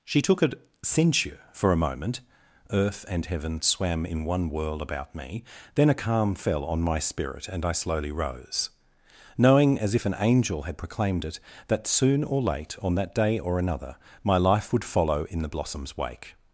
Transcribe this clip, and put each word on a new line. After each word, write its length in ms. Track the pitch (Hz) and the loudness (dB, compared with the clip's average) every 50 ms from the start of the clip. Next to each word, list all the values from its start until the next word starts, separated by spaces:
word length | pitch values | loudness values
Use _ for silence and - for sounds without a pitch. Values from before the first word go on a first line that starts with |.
| _ | _
She 180 | - - 147 | 0 0 0
took 200 | 135 - 190 190 | 4 4 4 4
a 100 | 170 135 - - _ _ _ _ - | 4 0 0 -6 _ _ _ _ -8
censure; 560 | - - 160 165 170 147 - - - - - - - _ | 0 2 4 4 4 4 2 -2 -2 -8 -14 -20 -20 _
for 180 | - - 95 | 2 4 4
a 60 | 87 | 4
moment 440 | 80 82 71 65 64 78 107 123 - - _ _ _ _ _ _ _ _ _ | 4 2 0 -2 -4 -6 -6 -6 -6 -12 _ _ _ _ _ _ _ _ _
earth 340 | 104 98 98 101 101 - - | 0 0 0 0 -2 -6 -10
and 180 | - 95 85 78 | -4 -4 -4 -2
heaven 360 | - 90 78 71 80 80 78 | -2 -4 -4 -4 -4 -4 -2
Swam 440 | - - - - 95 87 85 80 80 | -2 -2 -2 0 -2 -2 -2 -2 -4
in 200 | - 82 78 78 | -4 -4 -6 -4
one 240 | 80 90 92 87 80 | -2 -2 -2 -2 -2
whirl 320 | 73 78 78 78 78 76 | -2 -4 -4 -4 -4 -6
about 320 | 76 - 76 67 71 - - | -6 -6 -6 -8 -8 -10 -12
me, 300 | - - 65 90 120 - - - - - - _ | -14 -12 -10 -10 -12 -12 -14 -20 -20 -20 -4 _
then 140 | - 147 151 | 4 4 4
a 40 | 131 | 4
calm 420 | - - 113 113 113 107 104 92 | 2 0 0 2 2 2 0 0
Fell 280 | - - 104 82 73 69 | -2 0 0 0 0 -2
on 180 | 78 82 80 | -2 -2 0
my 180 | 85 85 80 78 | 2 0 0 0
spirit, 480 | - - - - 78 67 67 71 - | -2 -4 -4 -4 -6 -6 -6 -10 -10
and 180 | - 92 87 80 | -8 -6 -4 -2
I 60 | 87 | -2
slowly 400 | 82 - - 87 80 78 73 73 | -2 -2 -2 -2 -2 -2 -4 -4
rose, 580 | 73 80 78 69 62 64 64 - - - - - _ _ _ _ _ _ _ _ - - - - - | -4 -4 -4 -4 -6 -10 -12 -8 -6 -6 -6 -6 _ _ _ _ _ _ _ _ -20 -20 -20 -12 0
Knowing 420 | - 120 131 135 139 147 139 139 - | 4 6 6 8 8 6 4 2 2
as 160 | 110 101 104 | 0 0 0
if 120 | 117 - | 0 0
an 100 | 104 95 - | -2 -2 0
angel 440 | 101 113 123 127 113 - 92 73 73 | 2 4 4 4 4 2 -2 -4 -4
had 140 | 87 80 | -6 -8
proclaimed 480 | - - - - - 107 98 95 85 76 | -8 -10 -8 -4 -2 0 0 0 -2 -4
it, 140 | 78 - - _ - - - - | -6 -8 -12 _ -20 -20 -20 -2
That 200 | - 110 107 - | -2 -2 -2 0
soon 360 | - - - 131 131 139 143 151 | -2 0 2 4 4 4 2 0
or 180 | - 139 139 | -2 -2 0
late, 340 | 123 95 71 73 76 - - - | 0 -2 -2 -4 -8 -10 -10 -4
on 140 | 98 92 87 | -2 0 0
that 200 | 95 98 - - | 0 0 -2 0
day 240 | 113 107 107 113 107 | 2 2 2 2 0
or 200 | - 90 90 90 | -2 -2 0 0
another, 360 | 90 92 80 62 - 64 65 _ _ - - - - | 0 0 -2 -4 -6 -12 -14 _ _ -20 -20 -4 2
My 140 | 104 95 | 4 4
life 360 | 90 90 92 101 107 - - - | 6 6 6 4 4 2 0 0
would 100 | 120 - | 0 0
follow 420 | - - 95 85 78 76 76 80 | 0 2 2 4 4 2 0 0
in 160 | - 87 82 | -2 -4 -4
the 60 | 78 | -4
blossom's 480 | 76 78 76 73 - - 73 69 - - | -2 -4 -6 -6 -6 -8 -8 -10 -10 -6
wake. 400 | - 69 62 60 - - - - _ _ _ | -6 -6 -6 -6 -12 -18 -20 -20 _ _ _